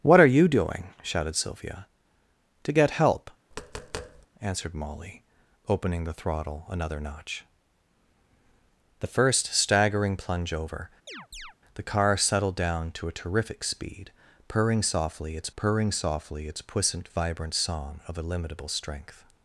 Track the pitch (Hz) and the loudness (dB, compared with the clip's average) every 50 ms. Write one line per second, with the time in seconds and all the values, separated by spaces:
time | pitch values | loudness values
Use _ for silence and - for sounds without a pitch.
0 | - 135 170 180 165 131 127 143 175 180 143 113 82 - - - 87 - - - | 8 10 10 10 10 10 8 6 6 6 6 2 2 0 -4 -8 -10 -12 -18 -14
1 | - - - 87 76 78 - - - - - - - - - 90 95 _ _ _ | -12 -6 -4 -4 -4 -2 -4 -4 -4 -4 -8 -10 -12 -12 -12 -12 -16 _ _ _
2 | _ _ _ _ _ _ _ _ _ _ _ _ _ - 147 156 147 139 - - | _ _ _ _ _ _ _ _ _ _ _ _ _ 2 4 4 4 4 4 4
3 | 165 131 - - _ - - _ _ _ - - - - - - - - - - | 4 4 4 2 _ -18 -20 _ _ _ -16 -16 -16 -14 -16 -16 -14 -10 -12 -12
4 | - - - - - _ _ _ 110 101 92 - - 82 87 80 76 73 76 71 | -12 -14 -20 -20 -20 _ _ _ -6 -4 -4 -4 -6 -8 -8 -6 -8 -8 -8 -12
5 | 85 95 - - _ _ _ _ _ _ _ _ _ - 104 92 - 92 87 85 | -12 -16 -16 -18 _ _ _ _ _ _ _ _ _ -2 0 0 0 -2 -2 -2
6 | 82 82 78 - - 87 78 78 76 78 76 78 80 - 95 87 82 78 78 73 | -4 -6 -8 -6 -4 -2 -2 -2 -4 -6 -10 -10 -10 -6 -4 -4 -4 -4 -4 -6
7 | 76 73 73 76 - - - - - _ _ _ _ _ _ _ _ _ _ _ | -8 -8 -10 -12 -12 -12 -12 -12 -14 _ _ _ _ _ _ _ _ _ _ _
8 | _ _ _ _ _ _ _ _ _ _ _ _ _ _ _ _ _ _ _ _ | _ _ _ _ _ _ _ _ _ _ _ _ _ _ _ _ _ _ _ _
9 | - - - - 123 131 123 - - - - - - - 104 101 104 104 101 104 | -10 -2 2 4 4 4 4 2 -2 0 0 0 2 4 6 6 6 6 4 2
10 | 104 98 98 92 - - 90 87 87 85 82 80 80 78 - - 87 - _ _ | 0 0 0 -2 -2 -4 -2 -2 -2 -2 -2 -4 -4 -6 -8 -10 -12 -14 _ _
11 | _ - - - - _ - - - - - _ _ _ _ - - - - 104 | _ -18 -16 -16 -16 _ -16 -16 -16 -16 -18 _ _ _ _ -12 -8 -2 2 4
12 | 101 101 101 92 - - 107 101 101 95 90 - 87 85 85 82 82 82 - - | 4 4 4 4 2 2 2 2 2 0 0 0 -2 0 0 -2 -4 -6 -6 -6
13 | - 85 - - - 87 90 113 110 - - - - - - - - 95 - 101 | -8 -8 -8 -8 -8 -2 0 0 -2 -2 -8 -8 -6 -6 -6 -6 -8 -12 -12 -14
14 | 101 - _ _ - - _ _ _ _ - 110 107 113 113 110 98 - - 87 | -18 -20 _ _ -20 -20 _ _ _ _ 0 2 2 4 2 2 2 0 0 0
15 | 78 80 - - 82 78 80 78 - - _ - - 107 107 110 107 104 95 - | -2 -2 -4 -6 -8 -8 -8 -8 -8 -10 _ -2 0 2 2 2 2 0 -2 -2
16 | - 85 76 76 - - 73 76 76 76 - - - - - 104 95 - - 87 | -2 -2 -2 -2 -4 -8 -10 -8 -8 -8 -10 -12 -14 -4 -2 0 0 0 -2 -4
17 | 90 - - 87 82 85 82 85 85 80 78 - - - 85 78 71 71 73 78 | -10 -6 -4 -2 -2 -2 -2 -4 -6 -6 -4 -4 -4 -2 -4 -6 -6 -8 -12 -12
18 | - - 85 85 80 82 90 87 85 80 80 - 73 78 - - - - 76 71 | -12 -10 -8 -8 -6 -4 -4 -4 -4 -6 -8 -10 -10 -8 -8 -8 -8 -8 -10 -10
19 | 73 - - - - _ _ _ | -12 -16 -20 -20 -20 _ _ _